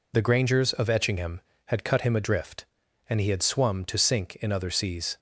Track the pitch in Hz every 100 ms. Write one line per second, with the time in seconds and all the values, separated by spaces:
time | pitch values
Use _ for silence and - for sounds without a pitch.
0 | _ 117 107 123 127 131 131 - 113 113
1 | - 92 85 87 _ _ - 110 - 131
2 | 123 113 104 98 - - - _ _ _
3 | _ 110 101 95 - - 123 95 92 104
4 | - 120 90 - 107 98 90 - 98 85
5 | - -